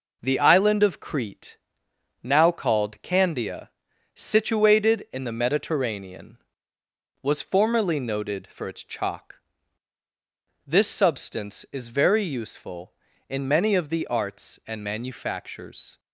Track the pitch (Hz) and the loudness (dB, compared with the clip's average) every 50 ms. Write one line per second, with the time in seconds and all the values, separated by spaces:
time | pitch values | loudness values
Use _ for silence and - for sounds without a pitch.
0 | _ _ _ _ - 127 135 - 143 151 170 190 202 208 214 208 208 202 - - | _ _ _ _ -2 0 0 4 6 6 6 8 6 4 4 4 2 2 2 -4
1 | - - - 143 117 101 92 _ - - - _ _ _ _ _ _ _ _ _ | -10 -4 -2 -2 -2 -2 -6 _ -16 -16 -16 _ _ _ _ _ _ _ _ _
2 | _ _ _ _ - 127 135 151 165 175 170 - - 131 113 107 104 107 - _ | _ _ _ _ -2 2 4 6 6 6 4 2 0 2 2 2 2 -2 -4 _
3 | - - 180 185 190 180 156 127 113 95 90 85 - _ _ _ _ _ _ _ | -6 -2 2 2 2 2 0 -2 -4 -4 -4 -8 -10 _ _ _ _ _ _ _
4 | _ _ _ - - - - 220 220 - 226 214 208 214 214 214 190 220 226 214 | _ _ _ -8 -4 2 2 2 2 2 0 4 6 6 6 4 4 2 0 0
5 | - _ - 131 131 120 113 117 120 127 139 147 - - 165 139 131 117 107 101 | -4 _ -8 -6 -6 -4 -2 0 0 0 0 -2 -2 -2 -2 -2 0 -2 -4 -6
6 | 98 92 90 92 92 92 - _ _ _ _ _ _ _ _ _ _ _ _ _ | -8 -12 -14 -14 -16 -18 -20 _ _ _ _ _ _ _ _ _ _ _ _ _
7 | _ _ _ _ - 135 147 - - _ - 190 214 226 240 233 208 180 160 143 | _ _ _ _ 0 0 0 0 -2 _ 2 2 4 4 2 0 2 0 0 -2
8 | 127 117 107 107 104 104 101 95 95 _ - - 113 95 95 - - _ - - | -2 -2 -2 -2 -2 -4 -6 -6 -8 _ -10 -8 -8 -8 -8 -10 -10 _ -6 -4
9 | 113 98 85 85 _ _ - _ _ _ _ _ _ _ _ _ _ _ _ _ | -4 -4 -4 -6 _ _ -20 _ _ _ _ _ _ _ _ _ _ _ _ _
10 | _ _ _ _ _ _ _ _ _ _ _ _ _ 139 143 185 214 - - - | _ _ _ _ _ _ _ _ _ _ _ _ _ 0 2 2 2 2 2 2
11 | 208 175 143 - - - - 117 104 101 - - - _ - 135 120 117 117 139 | 2 2 2 0 -8 -6 -6 -6 -8 -6 -8 -8 -8 _ -8 -10 -10 -4 0 2
12 | 147 175 208 220 208 170 139 123 110 - - - - 101 90 87 90 _ _ _ | 2 2 2 0 -2 -2 -4 -6 -6 -8 -10 -12 -12 -10 -10 -10 -12 _ _ _
13 | _ _ _ _ _ _ 127 139 139 131 143 165 196 220 208 185 160 143 165 165 | _ _ _ _ _ _ -6 -4 -2 0 0 2 2 2 0 0 0 -2 -4 -4
14 | 156 - 120 117 104 101 - - - - - - _ - 113 107 104 101 104 110 | -2 -2 -2 -2 -2 -4 -6 -8 -10 -10 -10 -12 _ -10 -8 -6 -6 -6 -6 -4
15 | 123 127 123 - - 120 98 92 _ - - - 90 90 90 - - - - _ | -6 -8 -10 -6 -6 -6 -6 -6 _ -12 -14 -14 -14 -14 -14 -14 -16 -16 -18 _
16 | _ _ | _ _